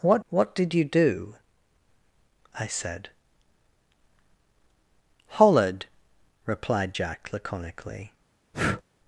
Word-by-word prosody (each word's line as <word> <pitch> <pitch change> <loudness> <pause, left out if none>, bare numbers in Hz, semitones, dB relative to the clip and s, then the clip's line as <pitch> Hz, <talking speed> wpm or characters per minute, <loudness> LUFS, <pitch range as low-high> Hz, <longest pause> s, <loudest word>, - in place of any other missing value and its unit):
"What? 210 +5 +4
What 185 +3 +1
did 180 -3 -1
you 165 -1 +4
do?" 165 +3 +1 1.2
I - - -6
said. - - -6 2.2
"Hollered!" 95 - +5 0.6
replied 95 -2 -2
Jack 95 -4 -6
laconically. 95 +2 -10
120 Hz, 75 wpm, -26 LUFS, -, 2.2 s, Hollered